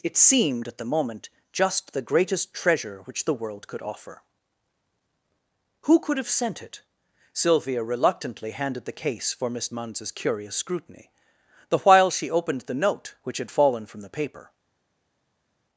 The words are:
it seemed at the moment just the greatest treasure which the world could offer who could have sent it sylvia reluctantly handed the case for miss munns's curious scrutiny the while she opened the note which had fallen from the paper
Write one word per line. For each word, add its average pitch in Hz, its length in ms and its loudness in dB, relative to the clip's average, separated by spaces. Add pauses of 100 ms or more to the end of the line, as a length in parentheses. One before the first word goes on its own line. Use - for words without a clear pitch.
it 160 140 -2
seemed 147 500 4
at 117 120 -12
the 113 60 -6
moment 120 440 -2 (220)
just - 420 0
the 139 80 -2
greatest 175 520 0
treasure 110 500 0
which - 220 -8
the 151 80 2
world 110 340 -6
could - 140 -8
offer - 400 -10 (1600)
who 320 180 6
could 294 180 -4
have 254 120 -6
sent - 320 -4
it - 200 -18 (520)
sylvia 135 500 2
reluctantly 120 680 -2
handed 123 340 -6
the - 120 -10
case 123 360 -4
for 123 160 -4
miss 120 200 -6
munns's 117 420 -10
curious 104 440 -4
scrutiny - 540 -8 (600)
the 165 80 4
while 190 320 8
she 147 200 -4
opened 160 320 -2
the 127 120 -8
note 180 500 -2
which 123 140 -8
had 120 140 -6
fallen 123 340 2
from 107 140 -16
the 98 100 -16
paper - 420 -8 (1300)